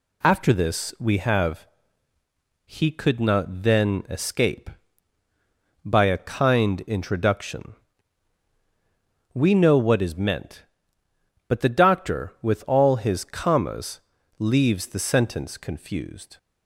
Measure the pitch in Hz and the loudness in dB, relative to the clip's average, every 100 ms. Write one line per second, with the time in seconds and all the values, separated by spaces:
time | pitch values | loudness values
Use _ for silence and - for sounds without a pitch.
0 | _ _ 160 196 - 98 82 - - - | _ _ 0 2 2 2 0 -4 -10 -4
1 | 113 101 120 104 85 80 _ _ _ _ | -2 0 0 0 0 -4 _ _ _ _
2 | _ _ _ _ _ _ _ - 156 - | _ _ _ _ _ _ _ -2 -2 0
3 | 156 120 110 101 90 92 110 110 104 95 | -2 0 0 0 -2 -2 2 4 2 0
4 | - - - - 113 - - - _ _ | -6 -8 -8 -2 -2 -2 -16 -20 _ _
5 | _ _ _ _ _ _ _ _ 104 110 | _ _ _ _ _ _ _ _ 0 2
6 | 101 90 - - 135 123 104 95 - 104 | 2 0 -6 -2 2 4 2 -2 -4 -6
7 | - 95 104 98 - - - 107 _ _ | -4 -2 0 -2 -8 -12 -14 -20 _ _
8 | _ _ _ _ _ _ _ _ _ _ | _ _ _ _ _ _ _ _ _ _
9 | _ _ _ 123 170 202 165 143 113 110 | _ _ _ 0 2 6 6 4 4 2
10 | 90 80 101 73 - - _ _ _ _ | 0 -2 -4 -4 -10 -20 _ _ _ _
11 | _ _ _ _ _ 120 127 120 180 185 | _ _ _ _ _ -2 0 4 4 4
12 | - 73 71 _ 113 104 - 135 139 131 | -2 -6 -8 _ -4 -2 0 2 4 2
13 | 104 90 - - 175 151 76 55 - - | -2 -4 -6 -6 0 0 -2 -8 -12 -16
14 | _ _ _ _ 110 135 131 95 - 95 | _ _ _ _ 0 2 2 0 -6 -8
15 | - 131 117 - 67 - - 73 - 87 | 0 0 0 -4 -10 -12 -12 -12 -8 -8
16 | 50 - - - _ _ | -8 -16 -20 -20 _ _